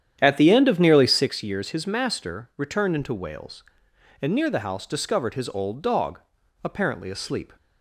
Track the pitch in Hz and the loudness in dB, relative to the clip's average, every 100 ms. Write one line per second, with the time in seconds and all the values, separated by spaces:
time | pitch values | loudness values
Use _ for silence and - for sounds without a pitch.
0 | _ _ 139 139 151 233 277 170 170 151 | _ _ 2 6 6 8 4 4 6 6
1 | 123 - 135 - 107 98 101 165 175 220 | 6 2 0 -4 -6 -6 -6 -8 -6 -4
2 | 254 - 87 90 117 - 143 208 202 156 | -4 -6 -8 -10 -14 -10 -6 -2 0 -2
3 | 135 110 85 73 50 - _ _ _ _ | -4 -6 -8 -10 -14 -20 _ _ _ _
4 | _ _ 139 233 320 165 104 95 - 151 | _ _ -2 0 0 -2 -4 -8 -6 -8
5 | - 214 117 131 120 98 98 120 226 220 | -2 -2 -2 -6 -6 -4 -6 -4 -2 -2
6 | 78 90 _ _ _ _ 170 - 180 87 | -4 -8 _ _ _ _ -10 -4 -4 -4
7 | 95 98 - 123 - _ _ _ | -10 -10 -6 -8 -8 _ _ _